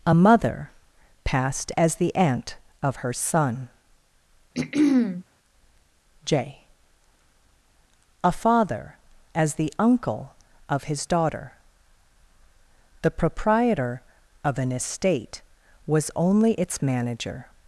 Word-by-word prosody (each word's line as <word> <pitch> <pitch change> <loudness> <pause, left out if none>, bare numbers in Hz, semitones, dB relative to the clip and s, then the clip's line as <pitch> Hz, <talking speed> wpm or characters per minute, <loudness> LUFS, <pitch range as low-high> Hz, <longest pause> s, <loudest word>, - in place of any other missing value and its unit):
A 165 -1 +6
mother 185 - +5 0.5
passed 130 0 -1
as 165 -1 +3
the 175 0 0
aunt 165 -11 +1 0.3
of 140 -3 -1
her 125 -2 -5
son; 130 -3 0 2.6
j - - -2 1.6
a 180 - +5
father 225 -1 +1 0.4
as 155 -2 +1
the 155 -2 -3
uncle 220 - +1 0.3
of 140 -1 -2
his 150 -3 -4
daughter; 165 -4 -1 1.5
the 165 - +3
proprietor 170 - +1 0.4
of 145 -2 -1
an 130 -1 -1
estate 135 - -2 0.4
was 155 0 +1
only 205 +7 +4
its 180 -4 -3
manager. 120 -4 -3
155 Hz, 90 wpm, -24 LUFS, 130-185 Hz, 2.6 s, A